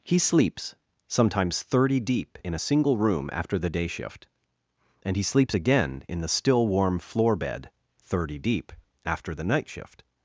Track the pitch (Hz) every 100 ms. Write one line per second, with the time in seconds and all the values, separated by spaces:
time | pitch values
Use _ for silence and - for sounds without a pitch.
0 | - 180 - 165 98 - - - _ _
1 | _ - 113 98 90 - - 127 135 135
2 | 110 123 78 - 90 80 - 147 143 113
3 | 107 82 71 - - 95 82 87 85 -
4 | 55 - - _ _ _ _ _ _ _
5 | 98 95 98 139 131 101 82 135 73 67
6 | - 85 80 - - 123 113 95 95 90
7 | - 110 113 98 73 58 - _ _ _
8 | _ 92 80 73 104 101 - - _ _
9 | 82 82 - 80 85 143 - - - -
10 | _ _